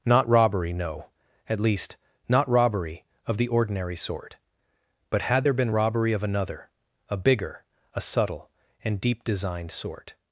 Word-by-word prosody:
Not 120 Hz, +1 st, +5 dB
robbery 105 Hz, -7 st, +4 dB
no; 85 Hz, -4 st, -6 dB, 0.4 s
at 110 Hz, -1 st, -2 dB
least, 105 Hz, -3 st, +1 dB, 0.3 s
not 130 Hz, +3 st, +3 dB
robbery 105 Hz, -10 st, +1 dB, 0.2 s
of 115 Hz, -, -1 dB
the 120 Hz, +1 st, +1 dB
ordinary 105 Hz, -7 st, -1 dB
sort. -, -, -3 dB, 0.7 s
But -, -, 0 dB
had 130 Hz, +2 st, +2 dB
there 140 Hz, -1 st, +3 dB
been 125 Hz, -2 st, +1 dB
robbery 110 Hz, +1 st, +1 dB
of 105 Hz, -1 st, -2 dB
another, 100 Hz, -2 st, -4 dB, 0.4 s
a 100 Hz, -, -3 dB
bigger, 110 Hz, +3 st, +1 dB, 0.3 s
a -, -, -4 dB
subtle, -, -, +2 dB, 0.3 s
and 105 Hz, -3 st, -2 dB
deep 120 Hz, +2 st, -1 dB
designed 90 Hz, -6 st, -3 dB
sort? -, -, -6 dB
110 Hz, 150 wpm, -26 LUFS, 95-120 Hz, 0.7 s, Not